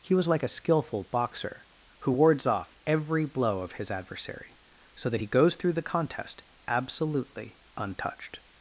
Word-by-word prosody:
He 185 Hz, -, +2 dB
was 185 Hz, -2 st, +4 dB
like 165 Hz, -2 st, +3 dB
a -, -, +1 dB
skillful 155 Hz, -, +2 dB
boxer, 120 Hz, -1 st, -3 dB, 0.4 s
who 135 Hz, -, +1 dB
wards 145 Hz, +2 st, +6 dB
off -, -, 0 dB
every 155 Hz, +1 st, +2 dB
blow 115 Hz, -9 st, 0 dB
of 90 Hz, -, -8 dB
his 105 Hz, -, -7 dB
adversary, 95 Hz, -2 st, -6 dB, 0.4 s
so -, -, -3 dB
that 115 Hz, -2 st, -1 dB
he 110 Hz, -1 st, -4 dB
goes 160 Hz, +10 st, +6 dB
through 175 Hz, +1 st, 0 dB
the 165 Hz, 0 st, -2 dB
contest 165 Hz, -1 st, -4 dB, 0.3 s
absolutely 135 Hz, +3 st, -2 dB, 0.2 s
untouched. -, -, -7 dB
145 Hz, 160 wpm, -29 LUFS, 120-160 Hz, 0.4 s, wards